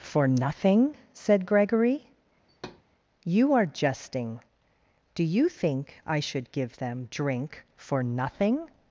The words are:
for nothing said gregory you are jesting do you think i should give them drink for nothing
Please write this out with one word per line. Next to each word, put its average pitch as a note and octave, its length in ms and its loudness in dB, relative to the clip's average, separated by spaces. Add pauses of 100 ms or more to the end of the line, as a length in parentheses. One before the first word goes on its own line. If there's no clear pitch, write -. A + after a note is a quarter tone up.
for D3 260 0
nothing F#3+ 680 2 (180)
said G3+ 320 2
gregory A3+ 600 2 (1200)
you A3+ 260 2
are A#3 140 4
jesting C3 720 -4 (760)
do - 80 -4
you G3+ 280 2
think C#3+ 580 -4
i D3+ 140 -2
should C3+ 320 -6
give C3 260 -6
them B2 320 -8
drink C#3 540 -6 (140)
for C3 260 -4
nothing G3 640 -2 (220)